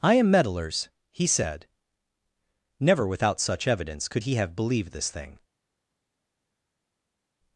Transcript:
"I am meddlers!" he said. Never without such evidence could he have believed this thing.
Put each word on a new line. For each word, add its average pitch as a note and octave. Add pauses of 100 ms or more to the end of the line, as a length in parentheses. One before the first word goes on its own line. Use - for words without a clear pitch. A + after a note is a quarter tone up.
"I G3+
am A#3
meddlers!" F2+ (220)
he F3
said. D#2 (1120)
Never D3
without F#2+
such -
evidence D#2+
could A2
he B2+
have F#2
believed A2
this -
thing. C#2+ (2250)